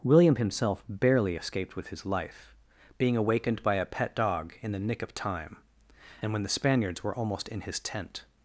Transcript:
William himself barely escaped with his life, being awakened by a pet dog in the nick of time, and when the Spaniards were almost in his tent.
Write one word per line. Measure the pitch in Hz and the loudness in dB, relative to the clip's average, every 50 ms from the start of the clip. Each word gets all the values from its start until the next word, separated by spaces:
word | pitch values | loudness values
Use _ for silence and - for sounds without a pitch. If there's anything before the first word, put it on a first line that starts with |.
| - | 4
William | 123 143 165 175 165 135 | 8 8 8 8 8 6
himself | 113 117 98 - - 123 104 95 - - - | 4 2 -2 0 0 0 0 -2 -2 -6 -12
barely | 101 98 - 127 131 127 104 95 | -4 2 4 4 4 4 2 0
escaped | 85 80 - - - 98 92 - - | -2 -4 -8 -6 -6 -6 -6 -6 -8
with | 95 85 - | -12 -10 -10
his | 90 80 - | -12 -10 -4
life, | 95 98 92 80 76 - - - - - - _ _ _ _ - - - _ | -4 -2 -2 -4 -6 -12 -18 -20 -20 -20 -20 _ _ _ _ -20 -20 -4 _
being | 131 123 120 | 0 2 2
awakened | 113 107 110 113 113 - 120 113 107 | 2 2 2 2 2 2 0 -2 0
by | - 107 101 | 0 0 2
a | 98 90 | 2 0
pet | - - - 127 - - | -2 -2 -4 -4 -4 0
dog | - 113 104 90 80 80 82 - - | 0 0 0 0 -2 -6 -10 -14 -10
in | - 110 | -6 -6
the | 101 95 | -4 -4
nick | 98 110 113 - | -2 -4 -4 -4
of | - - | -6 -10
time, | - - - 104 92 82 78 - - - _ _ _ _ _ _ - - - - - - | -8 -6 -6 -4 -4 -4 -8 -12 -16 -20 _ _ _ _ _ _ -20 -20 -20 -20 -12 -8
and | - 107 107 | -6 -4 -2
when | 107 | -2
the | 101 101 | -2 -2
Spaniards | - - - 139 135 127 107 92 85 - | -2 0 2 2 2 2 2 0 -4 -4
were | - 104 - | -6 -6 -4
almost | 123 113 107 98 - - - | -2 -2 -2 -2 -4 -6 -8
in | 110 101 | -8 -8
his | - 98 87 - | -8 -6 -8 -6
tent. | - - - 107 85 - - - - _ _ _ | -8 -6 -8 -8 -10 -10 -12 -16 -16 _ _ _